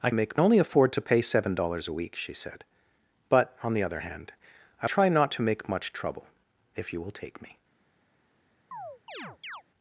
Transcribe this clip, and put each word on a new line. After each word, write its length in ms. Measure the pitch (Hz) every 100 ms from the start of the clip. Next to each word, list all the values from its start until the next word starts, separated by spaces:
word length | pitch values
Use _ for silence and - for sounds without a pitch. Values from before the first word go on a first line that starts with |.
"I 60 | 123
make 260 | 113 107 -
only 180 | 185 226
afford 340 | - 143 131
to 100 | -
pay 180 | - 120
seven 340 | 117 117 101
dollars 340 | 92 85 85 82
a 40 |
week," 240 | 80 85 -
she 160 | -
said; 320 | - - - - _ _ _ _ _ _
"but, 260 | 131 120 _
on 120 | 117
the 80 | 110
other 180 | 92 80
hand, 320 | 85 82 80 _ _ - _ _
I 80 |
try 240 | 120 - 190
not 220 | 160 139
to 100 | -
make 260 | 113 107 -
much 240 | 92 -
trouble, 380 | - 82 - - _ _ _ _
if 160 | - -
you 120 | 85
will 80 | 90
take 280 | - 73 -
me." 200 | - - _ _ _ _ _ _ _ _ _ _ _ 1017 698 508 - 523 214 - - 880 _ _